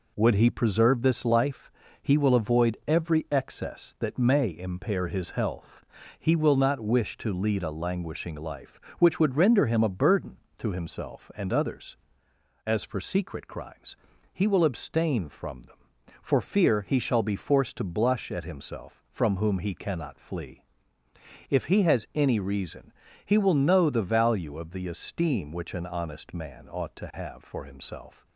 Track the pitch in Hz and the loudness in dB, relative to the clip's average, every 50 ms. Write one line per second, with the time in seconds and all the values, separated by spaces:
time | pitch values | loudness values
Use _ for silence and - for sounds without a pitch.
0 | _ _ _ - 107 120 107 98 113 120 120 - 123 110 95 110 113 120 135 120 | _ _ _ 2 4 4 6 6 4 4 4 2 0 0 4 4 4 4 4 4
1 | 120 131 123 - - 117 113 117 127 143 135 - - - _ _ - - - _ | 2 0 0 0 0 2 2 2 2 0 -4 -8 -18 -20 _ _ -20 -20 -20 _
2 | _ - 139 151 143 135 127 120 107 110 120 120 120 117 113 - _ - 156 170 | _ 2 2 4 4 4 4 4 4 2 2 4 4 2 0 -2 _ 0 0 0
3 | 160 - 165 156 - _ 147 139 - - - - - 135 - - - - _ _ | 2 2 0 0 0 _ 0 0 0 -2 -8 -6 -6 -6 -6 -10 -14 -14 _ _
4 | - 107 - - 120 120 135 147 131 101 78 85 92 92 90 90 - 107 101 92 | -6 -4 0 2 2 4 4 4 2 0 -2 -4 -6 -6 -6 -6 -2 -2 0 0
5 | 90 87 90 95 90 - - 120 113 90 65 - - - - - _ _ _ - | 0 -2 -2 -4 -4 -4 -4 -2 -2 -2 -4 -6 -14 -20 -20 -20 _ _ _ -20
6 | - - - _ - 156 165 160 151 151 143 135 135 135 139 127 113 104 120 123 | -20 -20 -20 _ 0 0 2 4 4 4 4 4 2 2 0 -2 -2 0 2 2
7 | 110 - - - - 113 95 90 98 107 104 98 87 80 76 78 82 87 90 90 | 0 0 -8 -6 -4 -4 -2 0 0 0 0 0 -2 -4 -4 -4 -4 -2 -2 -2
8 | 85 82 76 - - 87 78 73 78 80 73 69 - - _ - - - - - | -4 -6 -8 -8 -8 -8 -8 -6 -6 -8 -8 -8 -12 -18 _ -20 -20 -20 0 4
9 | 170 170 - - 160 143 127 139 175 214 240 214 147 110 117 110 110 104 92 95 | 4 4 4 4 0 2 4 4 4 4 6 4 4 4 2 2 2 0 0 0
10 | 131 165 196 180 101 80 - _ _ _ _ _ - 110 90 87 85 82 - - | 2 2 2 2 -2 -6 -16 _ _ _ _ _ -4 -4 -2 -2 -6 -6 -6 -8
11 | 73 65 - - - - - - 101 92 113 139 156 117 - - - - - _ | -8 -8 -10 -16 -18 -16 -8 -6 -4 -2 0 0 -2 -2 -6 -10 -16 -20 -20 _
12 | _ _ _ _ _ _ _ _ _ _ _ _ _ 110 113 107 - _ - 98 | _ _ _ _ _ _ _ _ _ _ _ _ _ -2 -2 -2 -2 _ -8 -8
13 | - - - 190 185 - - 76 - - - - 67 57 - _ _ - - _ | -6 -2 -2 -2 -2 -2 -10 -12 -10 -10 -10 -10 -10 -10 -16 _ _ -20 -20 _
14 | _ _ _ _ _ _ _ - 185 214 202 180 170 151 123 - - - - 160 | _ _ _ _ _ _ _ -2 0 2 2 4 2 2 0 -2 -12 -4 -2 -2
15 | 165 165 139 110 85 73 - - - 78 69 64 60 - - _ _ _ _ _ | 0 2 0 0 -2 -4 -10 -8 -8 -8 -8 -10 -14 -20 -20 _ _ _ _ _
16 | _ - - - _ - 151 123 - - - 202 185 135 110 104 101 - 135 127 | _ -20 -20 -20 _ 0 0 0 0 0 2 4 4 4 4 2 0 0 -2 0
17 | - - 131 117 104 107 101 92 - - 143 139 131 - - - 101 90 85 107 | 0 0 0 0 0 0 -4 -4 0 2 2 2 2 0 -4 -6 -6 -4 0 0
18 | 113 123 127 - - - 107 87 82 90 80 69 - - - 64 60 - _ _ | 2 2 0 -2 -4 -8 -8 -6 -6 -8 -10 -10 -10 -10 -10 -12 -12 -16 _ _
19 | _ _ _ - 127 107 98 92 107 107 98 90 85 107 90 _ - 110 92 82 | _ _ _ 0 2 2 2 2 2 0 0 0 -2 -4 -6 _ -6 -6 -4 -4
20 | 80 69 - _ - - 98 87 76 - - _ _ _ _ _ _ _ _ _ | -6 -10 -12 _ -12 -8 -6 -6 -6 -8 -12 _ _ _ _ _ _ _ _ _
21 | _ _ _ - _ - - - - _ 143 131 - - 180 214 190 170 143 117 | _ _ _ -20 _ -20 -20 -20 -4 _ 0 0 2 2 2 4 4 4 2 2
22 | - _ _ 151 147 139 120 107 95 98 101 101 95 82 - - - - _ _ | 0 _ _ 0 2 2 2 2 0 0 -2 -2 -4 -4 -8 -14 -18 -18 _ _
23 | _ - - - _ - 208 214 196 196 165 139 135 156 185 190 175 156 123 117 | _ -20 -20 -20 _ 2 2 4 4 4 4 4 4 4 4 4 4 4 2 0
24 | 98 90 110 113 113 120 113 98 85 73 71 80 85 82 92 95 92 90 82 - | 0 2 2 2 4 2 2 0 -2 -6 -6 -8 -8 -6 -6 -6 -4 -4 -6 -8
25 | - - _ - 170 165 139 101 76 73 78 87 85 - - 90 85 87 87 87 | -10 -10 _ -2 0 0 0 -2 -2 -4 -6 -8 -6 -6 -6 -6 -6 -4 -4 -4
26 | 85 80 69 67 - - - 85 80 73 65 62 - - 85 90 85 80 _ - | -4 -6 -8 -12 -12 -10 -8 -8 -8 -8 -10 -16 -16 -10 -6 -6 -6 -6 _ -12
27 | 90 82 - - 90 73 64 62 - - - 80 73 69 69 67 - - - 65 | -12 -12 -10 -10 -10 -10 -10 -14 -16 -12 -10 -10 -10 -10 -14 -14 -12 -12 -12 -12
28 | 60 - - _ _ _ _ | -12 -18 -20 _ _ _ _